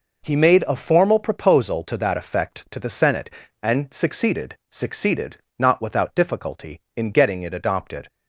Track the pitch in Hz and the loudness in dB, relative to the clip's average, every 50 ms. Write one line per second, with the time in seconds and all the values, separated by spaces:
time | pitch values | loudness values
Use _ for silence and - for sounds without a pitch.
0 | _ _ _ _ - - 147 147 156 165 175 180 170 135 131 - - - 160 165 | _ _ _ _ -6 -4 0 4 6 6 6 4 4 0 -4 -6 0 4 4 4
1 | 190 202 220 214 - - - - - 196 170 139 113 - 87 80 85 - 120 98 | 6 4 2 2 0 -4 -6 0 2 4 4 4 4 0 -4 -4 -4 -6 -6 -2
2 | 104 98 90 87 - - - 98 80 - _ - - _ - 101 - 120 - - | -2 -2 -2 -2 -6 -4 -4 -4 -4 -4 _ -18 -16 _ -12 -8 -8 -8 0 2
3 | 160 147 127 82 - - - - - _ _ _ - 110 120 139 147 139 - - | 2 2 2 -2 -8 -12 -20 -20 -20 _ _ _ -2 -2 0 0 -2 -6 -4 -4
4 | - 156 - - - 226 156 82 67 67 - _ _ _ - - 123 - - - | -2 -2 0 0 0 0 -2 -2 -6 -10 -14 _ _ _ -8 -8 -6 -6 -6 -2
5 | - 208 175 - 73 67 - _ _ _ _ - 127 127 - - 110 107 - 113 | -2 -2 -2 -2 -6 -10 -12 _ _ _ _ 0 2 2 2 0 -4 -4 -2 -2
6 | 92 - _ - 175 - 120 - - 76 69 - - 80 78 - _ _ _ 120 | -2 0 _ -2 -2 -2 -2 -6 -6 -10 -10 -10 -14 -16 -16 -18 _ _ _ -6
7 | 113 110 104 147 139 110 95 90 90 85 90 87 - 110 95 92 - _ 85 71 | -6 0 2 2 2 2 0 -6 -8 -8 -8 -4 -4 -4 -4 -4 -6 _ -14 -14
8 | 69 - _ _ _ | -14 -16 _ _ _